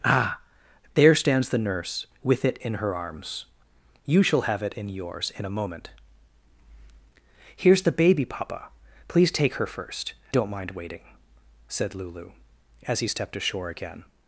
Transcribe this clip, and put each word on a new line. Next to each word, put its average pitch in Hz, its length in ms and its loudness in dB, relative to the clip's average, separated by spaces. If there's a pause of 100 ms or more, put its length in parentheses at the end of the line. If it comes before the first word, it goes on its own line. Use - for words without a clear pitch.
"Ah, 120 360 2 (560)
there 151 200 8
stands 131 340 2
the 123 80 0
nurse 98 480 -4 (180)
with 127 220 2
it 131 140 0
in 113 160 -4
her 98 200 -4
arms. 85 500 -10 (600)
You 180 180 4
shall 143 180 2
have 104 220 -2
it 104 100 -4
in 104 160 -8
yours 87 480 -8
in 104 80 -6
a 98 40 -6
moment." 98 400 -6 (1700)
"Here's 185 280 6
the 170 80 4
baby, 160 340 4
papa; - 440 -10 (380)
please 170 240 4
take 147 240 0
her 104 120 -2
first; - 460 -10 (180)
don't 107 200 2
mind 95 220 -8
waiting," 85 300 -10 (640)
said 101 280 -4
Lulu, 87 380 -10 (540)
as 123 140 -2
he 117 60 -2
stepped - 300 -6
ashore 92 320 -4
again. 85 360 -12 (220)